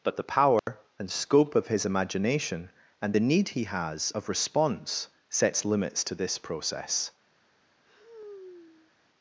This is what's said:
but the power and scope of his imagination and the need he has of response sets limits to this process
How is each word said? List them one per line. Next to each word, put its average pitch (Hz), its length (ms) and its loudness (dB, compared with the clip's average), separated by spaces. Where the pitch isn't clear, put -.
but - 140 0
the - 60 -4
power 127 560 2
and 95 120 -8
scope 147 460 4
of 117 120 4
his 107 180 0
imagination 95 840 -2
and 104 120 -2
the 104 80 4
need 156 300 4
he 120 160 -4
has 85 460 -4
of - 200 -4
response - 840 -2
sets - 380 0
limits 104 400 0
to - 80 -6
this 87 240 -4
process - 760 -6